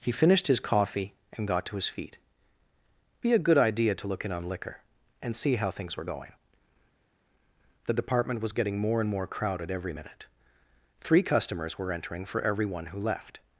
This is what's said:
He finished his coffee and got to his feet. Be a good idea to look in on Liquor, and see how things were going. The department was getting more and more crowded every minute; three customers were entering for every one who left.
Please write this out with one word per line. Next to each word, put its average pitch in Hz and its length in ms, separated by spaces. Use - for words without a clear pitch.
He 123 100
finished 180 360
his 123 120
coffee 101 540
and 107 100
got 92 200
to 107 80
his 98 120
feet. - 300
Be 233 120
a 226 60
good 156 200
idea 110 340
to 98 140
look 98 180
in 98 80
on 87 160
Liquor, - 300
and 117 140
see 131 220
how 101 140
things 87 260
were 82 80
going. 80 300
The 120 80
department 117 480
was 107 120
getting 101 260
more 110 200
and 107 100
more 95 180
crowded 92 420
every 92 240
minute; - 360
three 160 200
customers 95 560
were 92 140
entering 87 340
for - 160
every 104 240
one 85 300
who 101 40
left. - 420